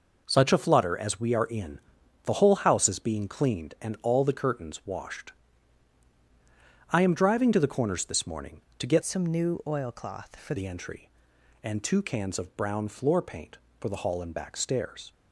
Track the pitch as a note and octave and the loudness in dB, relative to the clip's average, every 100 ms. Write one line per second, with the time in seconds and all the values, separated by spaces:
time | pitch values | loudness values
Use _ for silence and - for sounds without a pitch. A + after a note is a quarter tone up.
0 | _ _ - C#3 C3+ F#3+ - C#3+ F2+ F2+ | _ _ 0 4 4 4 6 4 4 -4
1 | G#2 - A#2 A#2 A#2 A2+ E2 C#2 _ _ | -4 -4 0 0 0 -4 -8 -12 _ _
2 | _ _ - A2 G3+ G3 F3+ A2+ - F#2+ | _ _ -4 4 6 6 4 4 2 0
3 | A#2 G#2+ G2 - C#3+ F#2+ D#2 - A2 G#2+ | -2 -2 -4 0 0 0 -6 -10 -8 -4
4 | A#2+ B2 C#3 C3+ C3+ A2+ D#2+ - - F2+ | 0 2 2 0 -4 -4 -10 -12 -8 -8
5 | D2 - - _ _ _ _ _ _ _ | -8 -12 -14 _ _ _ _ _ _ _
6 | _ _ _ _ _ _ _ _ _ E3 | _ _ _ _ _ _ _ _ _ 4
7 | F#3 E3+ F#3+ A#3 B3+ G3+ C#3+ - A2+ F2+ | 4 4 4 4 4 4 2 2 0 -2
8 | - - - D#2 C#2+ E2 _ _ B2 D#3+ | -2 -4 -4 -8 -10 -14 _ _ 0 0
9 | - F#3+ F3 E3 E3+ E3+ - D3+ B2+ - | 2 -2 0 0 -2 -2 -4 -4 -6 -8
10 | G#2 G2 - - - C#3 F#2+ F2 - - | -10 -10 -14 -20 -8 -6 -6 -8 -12 -14
11 | _ _ _ _ _ _ A2+ G#2+ - G3 | _ _ _ _ _ _ -6 -6 0 0
12 | G3 A#2 F#2+ F#2 F#2 - G2+ G#2 G#2+ - | 0 -4 -4 -6 -8 -4 -2 -2 -4 -2
13 | C3 F3 - F2+ - - _ _ A2+ G2 | 0 0 -2 -14 -16 -20 _ _ -6 -4
14 | G2 F2 E2+ D#2+ - - - C3 F2+ - | -4 -4 -6 -8 -10 -10 -4 -4 -4 -12
15 | - _ _ | -20 _ _